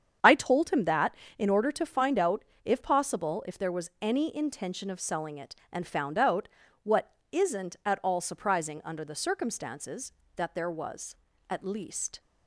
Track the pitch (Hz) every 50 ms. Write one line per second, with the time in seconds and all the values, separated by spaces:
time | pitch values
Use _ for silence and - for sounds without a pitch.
0 | _ _ _ _ - 214 302 - - - 254 285 330 - 381 285 180 165 160 151
1 | 165 - - - - - - - 208 202 196 208 220 294 294 - 339 - - 262
2 | 254 277 277 202 175 170 190 - _ _ _ _ _ - 220 - - - 294 269
3 | 277 - - 180 170 156 160 214 - 185 - - 196 180 175 180 170 - _ _
4 | 208 214 233 277 311 320 - 302 302 294 - - 202 180 185 - 202 196 185 180
5 | - - 180 160 156 156 151 143 135 - - _ _ _ - 160 165 - - 160
6 | 143 139 156 202 262 262 175 190 - - _ _ - _ _ _ _ 208 214 196
7 | - _ _ _ _ _ - 330 403 359 254 196 190 175 - _ _ 208 196 -
8 | - 190 185 180 - - 175 - - 208 190 175 160 156 151 151 - 156 165 156
9 | 156 147 151 - - 330 381 - - 233 - - 156 123 120 151 - 127 147 240
10 | 254 - _ _ _ _ _ - 175 165 _ 175 165 175 165 156 147 - - -
11 | - - - _ _ _ _ _ _ - 190 - - 190 202 220 - - - -
12 | - - - - _ _ _ _ _